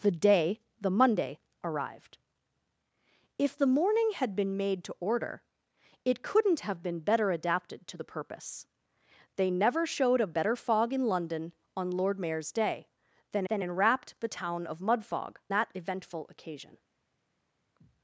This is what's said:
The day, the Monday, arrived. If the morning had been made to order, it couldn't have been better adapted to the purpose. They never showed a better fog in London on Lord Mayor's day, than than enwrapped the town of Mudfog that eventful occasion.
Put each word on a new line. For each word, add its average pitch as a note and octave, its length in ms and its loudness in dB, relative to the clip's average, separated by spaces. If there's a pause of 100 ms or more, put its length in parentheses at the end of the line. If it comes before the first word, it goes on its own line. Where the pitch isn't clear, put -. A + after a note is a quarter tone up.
The G#3 100 4
day, F3+ 500 4 (200)
the F#3+ 100 0
Monday, F#3+ 500 2 (240)
arrived. C#3 540 -6 (1160)
If C#4 200 0
the C#4 100 2
morning G4+ 480 4
had A3+ 180 -2
been G3 240 -2
made G3 280 -2
to - 160 -10
order, G3 420 -4 (600)
it - 180 0
couldn't G4+ 380 4
have F3 200 -6
been E3+ 200 -4
better G3+ 320 2
adapted E3+ 560 -2
to - 80 -16
the D#3+ 80 -8
purpose. - 600 -10 (680)
They F#3+ 160 0
never A#3+ 340 2
showed B3+ 360 2
a G3+ 60 2
better E3 280 0
fog A#3 380 0
in C4 140 0
London E3+ 460 -2 (220)
on F3+ 160 -4
Lord F#3+ 260 0
Mayor's D#3+ 360 -4
day, F#3 340 -2 (460)
than G3 160 -2
than G#3 120 -2
enwrapped F#3+ 600 0
the A3+ 80 -6
town F3 400 -6
of D#3+ 100 -8
Mudfog G3+ 600 -2 (120)
that G#3 240 0
eventful F3+ 560 -8
occasion. - 480 -14 (1300)